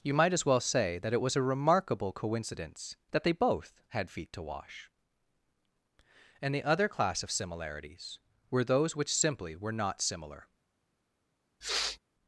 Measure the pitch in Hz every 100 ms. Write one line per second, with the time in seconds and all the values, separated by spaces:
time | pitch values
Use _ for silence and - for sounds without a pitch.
0 | 143 143 170 175 143 127 - 131 95 87
1 | 110 113 127 143 131 135 147 185 - 104
2 | 98 - 110 113 107 - 82 - - -
3 | _ 156 175 170 254 85 - _ _ 113
4 | 95 - 85 - 78 71 - - - _
5 | _ _ _ _ _ _ _ _ _ _
6 | _ - - _ 139 139 143 165 202 -
7 | 101 90 104 - 92 85 78 73 73 80
8 | - - _ _ _ 127 123 131 160 147
9 | 143 - 160 143 87 82 104 110 98 -
10 | - 92 76 71 - _ _ _ _ _
11 | _ _ _ _ _ _ - - - -
12 | _ _